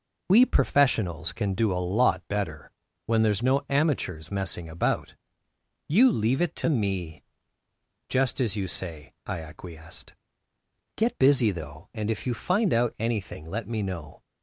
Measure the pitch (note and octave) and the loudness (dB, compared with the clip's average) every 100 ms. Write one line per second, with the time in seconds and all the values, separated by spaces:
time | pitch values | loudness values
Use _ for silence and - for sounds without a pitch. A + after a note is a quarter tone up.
0 | _ _ _ G#3 B3+ - B2 C#3+ C#3 - | _ _ _ 4 6 4 4 4 4 2
1 | F#2 D#2+ E2 - G2+ F#2 A2 F2+ F2+ G2+ | -2 -4 -8 -2 -2 2 2 2 0 2
2 | A#2+ F#2 _ G#2 F#2+ D#2 - _ _ _ | 2 2 _ -2 -2 -8 -16 _ _ _
3 | - A2+ A2 G#2 B2 C#3 - C#3 D#3+ C#3 | -2 2 2 2 0 0 0 0 0 0
4 | - D#2+ D#2+ G2 F#2+ - E2 E2+ A#2+ A2+ | -4 -10 -4 -4 -2 -4 -6 -2 0 -2
5 | - - _ _ _ _ _ _ - E3 | -6 -20 _ _ _ _ _ _ -2 4
6 | C4 B2+ A2 C3 E3+ - E3 C3 G2+ F#2+ | 4 4 2 0 -2 -2 0 2 0 -2
7 | E2 D#2+ _ _ _ _ _ _ _ _ | -6 -12 _ _ _ _ _ _ _ _
8 | _ B2+ A#2 - A#2 G#2+ F#2+ - F2+ D#2 | _ 0 0 0 -2 0 -2 -4 -6 -8
9 | D2+ _ - F2+ D#2+ - F2 D#2+ D#2+ - | -16 _ -8 -6 -6 -10 -12 -12 -12 -14
10 | - _ _ _ _ _ _ _ _ - | -16 _ _ _ _ _ _ _ _ -2
11 | A3+ _ C3 C3+ A2+ E2+ D2+ D2 - A2 | -2 _ 4 4 2 0 -8 -12 -12 -4
12 | G#2+ A2 C3 A#2+ - G3 G#3+ A#2 B2 - | -2 -2 -2 -6 -2 0 2 2 0 -2
13 | A2+ A2+ - G2 E2 G2+ G2+ A2+ G2 F2 | -2 -2 -4 -10 -6 -6 -2 -2 -2 -4
14 | D2+ - _ _ | -8 -16 _ _